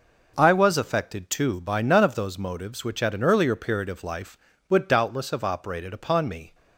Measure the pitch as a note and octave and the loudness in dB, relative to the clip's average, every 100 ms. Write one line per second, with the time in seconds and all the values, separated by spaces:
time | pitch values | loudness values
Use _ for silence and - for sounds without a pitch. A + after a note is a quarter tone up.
0 | _ _ _ - D#3+ F#3 G3 D#3 A2+ A2+ | _ _ _ 4 4 6 4 2 -2 -2
1 | - G#2 F2+ - C#3+ F2+ F2 G#2 A#2 F#3+ | -2 -12 -8 -2 -2 -2 -2 -2 4 4
2 | G3+ - G2 F2+ F#2 F2 G2 A#2+ A#2 A2 | 4 0 -6 -6 -8 -8 -10 -8 -8 -2
3 | A2 G#2 C#3 G#3+ D3 G#2+ - G#2 F#2+ F2+ | -2 0 2 2 2 -2 -2 -4 -4 -8
4 | F2 E2 F#2+ - _ _ _ F#3+ - A#2+ | -8 -8 -10 -18 _ _ _ 0 4 2
5 | A2+ B2 C3 C#3+ G2+ F2+ G2+ E2+ F#2 G#2 | 2 -4 -6 -4 -4 -4 -6 -8 -8 -12
6 | - E3 D3 E2 D#2+ _ _ | -2 -2 -2 -8 -14 _ _